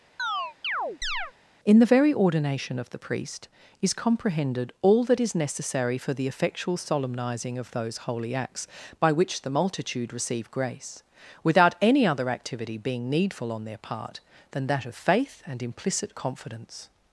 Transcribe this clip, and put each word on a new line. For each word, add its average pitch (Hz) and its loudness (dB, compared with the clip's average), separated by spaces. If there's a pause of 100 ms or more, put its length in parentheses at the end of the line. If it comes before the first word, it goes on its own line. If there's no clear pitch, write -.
(1600)
In 208 10
the 240 10
very 277 6
ordination 147 0
of 120 -10
the - -10
priest - -8 (360)
is 190 0
comprehended 151 -2
all 220 6
that 240 2
is 233 -2
necessary 135 -2
for 139 -4
the 131 -2
effectual 175 -2
solemnizing 123 -4
of 123 -10
those 117 -6
holy 117 -4
acts - -6 (320)
by 160 4
which 175 0
the 135 -4
multitude 139 -2
receive 117 -6
grace, 131 -6 (400)
without 175 6
any 247 4
other 127 0
activity 113 -8
being 123 -4
needful 151 -2
on 110 -8
their 110 -12
part - -10 (320)
than 135 -4
that 139 -2
of 117 -12
faith - 0
and 127 -8
implicit - -6
confidence. - -10 (240)